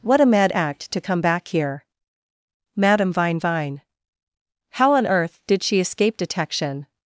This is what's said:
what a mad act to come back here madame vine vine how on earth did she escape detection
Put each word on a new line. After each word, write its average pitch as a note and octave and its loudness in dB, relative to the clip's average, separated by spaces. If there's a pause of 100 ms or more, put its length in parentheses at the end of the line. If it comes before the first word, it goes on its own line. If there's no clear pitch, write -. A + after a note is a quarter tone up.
what B3+ 2
a C#4+ 6
mad G3+ 4
act D#3 -6
to - -4
come F3 -2
back E3+ -2
here C#3+ -4 (880)
madame G3 2
vine E3+ 0
vine D3+ -4 (920)
how C4+ 2
on B3+ 2
earth E3+ -2
did G3 2
she F#3+ 0
escape G3+ -2
detection D3 -6 (200)